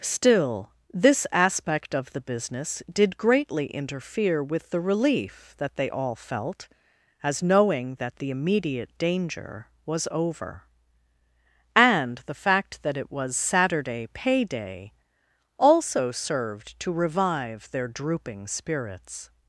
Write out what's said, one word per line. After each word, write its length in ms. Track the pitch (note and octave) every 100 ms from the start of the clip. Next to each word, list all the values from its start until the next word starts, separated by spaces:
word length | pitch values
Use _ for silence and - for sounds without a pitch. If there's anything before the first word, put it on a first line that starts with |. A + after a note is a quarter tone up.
Still, 680 | - - B3+ A3 C#3 G#2+ G2+ _ _
this 360 | F3+ B3 C#4+ -
aspect 600 | E3+ F#3 - - D3+ -
of 220 | C#3+ C3
the 80 | C#3
business 600 | C3 A#2+ - B2+ D3 - -
did 260 | F#3 G3+ -
greatly 480 | A3 C4+ D4 D#3 C#3+
interfere 760 | - C#3 C#3 - - G3+ D#3
with 280 | C#3+ D#3+ -
the 100 | F3
relief 760 | F3+ G3+ C#4 A#3 G2 - - -
that 180 | C#3+ -
they 140 | C3+
all 260 | C3 C3 A2+
felt 520 | - A2+ B2+ G3 - _ _ _ _ _
as 220 | C#3+ C#3
knowing 520 | F3+ G3 G#3 C#3+ B2+ C3
that 200 | B2 _
the 140 | C#3
immediate 680 | C3 D#3 G#3 E3 B2+ A2 _
danger 680 | E3+ F3+ E3+ - - A2 - _ -
was 220 | D#3+ -
over; 540 | D3+ E3+ D#3 F#2 F2+ _ _ _ _ _ _ _ _ _ _ _ -
and 440 | F#3+ F#3 B2+ A#2+ -
the 80 |
fact 480 | D3 G3 F#3+ - -
that 140 | D3+ C#3
it 160 | -
was 240 | C#3 C3 B2+
Saturday 720 | - F#3 F#3 E3 C3+ A#2 A2+
pay 300 | - C4 C4 A3
day 480 | A#2+ G2 F#2 G2+ _ _ _ _ _ _ -
also 540 | C#4 E4 - - F3+
served 680 | B2 - C#3+ A2+ G#2 - -
to 120 | F#3
revive 800 | E3+ E3+ E3 F#3+ D#3 A#2 A2 -
their 160 | C3+ B2
drooping 600 | A#2+ D3 E3 - G2+ G2+
spirits. 840 | - - D#3 A2+ F#2 - - - _